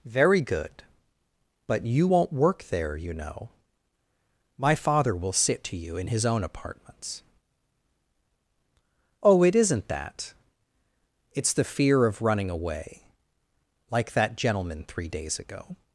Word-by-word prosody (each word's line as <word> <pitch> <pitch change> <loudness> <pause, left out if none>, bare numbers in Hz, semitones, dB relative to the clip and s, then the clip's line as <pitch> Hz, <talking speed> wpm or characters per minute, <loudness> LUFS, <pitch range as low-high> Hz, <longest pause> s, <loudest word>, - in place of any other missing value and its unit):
'Very 145 - +4
good; 135 - -6 0.8
but - - -2
you 140 +10 +2
won't 180 -2 +3
work 160 +7 +1
there, 75 -2 -4
you 85 +2 -9
know. 80 -1 -12 1.1
My 145 +4 +3
father 150 - +1
will 95 +2 -5
sit - - +2
to - - -7
you 85 0 -10
in 90 0 -6
his 115 0 -1
own 115 -4 0
apartments.' - - -12 2.0
'Oh, 195 -4 +8
it 180 +3 +6
isn't 215 - +3
that; - - -8 1.0
it's - - +1
the - - +1
fear 140 -3 +3
of 110 -3 0
running 105 -4 0
away, 85 -2 -8 0.9
like 115 -2 -2
that 110 +1 +1
gentleman 95 - -3
three 85 -1 -9
days 80 0 -6
ago.' 180 - -15
115 Hz, 130 wpm, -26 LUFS, -, 2.0 s, Oh